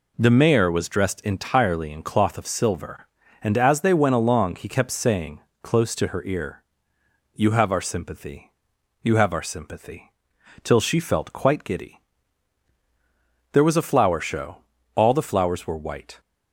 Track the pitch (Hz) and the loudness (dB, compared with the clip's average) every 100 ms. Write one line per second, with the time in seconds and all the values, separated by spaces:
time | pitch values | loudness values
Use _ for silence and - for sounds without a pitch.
0 | _ - 117 120 156 131 90 85 85 101 | _ 0 4 6 6 4 4 0 -2 -2
1 | 98 - 107 95 - 131 107 82 78 76 | -2 -2 -6 -6 0 2 2 -2 -6 -10
2 | - 107 98 - - - 117 87 - - | -4 0 0 -2 -10 -2 -2 -2 -10 -16
3 | _ _ _ _ 110 104 127 151 190 175 | _ _ _ _ -2 2 4 4 2 2
4 | 143 123 113 120 92 - 104 - 127 - | 4 2 2 2 0 -4 -4 -4 -4 -2
5 | 127 98 76 73 _ _ - 117 117 - | 0 0 -4 -14 _ _ -2 0 0 -4
6 | 98 90 95 90 71 - _ _ _ _ | -4 -4 -6 -6 -6 -12 _ _ _ _
7 | _ _ _ - 110 113 104 92 - 90 | _ _ _ 0 2 2 2 0 -4 -10
8 | 80 82 73 71 - _ _ _ _ _ | -10 -14 -14 -16 -20 _ _ _ _ _
9 | 117 110 104 82 - 90 80 85 - 78 | 0 2 2 0 -6 -12 -14 -16 -16 -18
10 | _ _ _ _ _ - - 120 - 165 | _ _ _ _ _ -18 2 2 2 -2
11 | - 82 - - 131 165 - 87 - _ | 0 -2 -2 -2 0 0 -6 -8 -8 _
12 | _ _ _ _ _ _ _ _ _ _ | _ _ _ _ _ _ _ _ _ _
13 | _ _ _ _ _ 139 156 160 - 139 | _ _ _ _ _ 2 4 2 2 4
14 | 101 80 - 76 73 - _ _ _ - | 4 2 -4 -8 -10 -16 _ _ _ 2
15 | 110 139 - 98 90 90 - 80 76 71 | 2 2 0 0 0 -2 -6 -8 -8 -12
16 | - - _ _ _ | -16 -20 _ _ _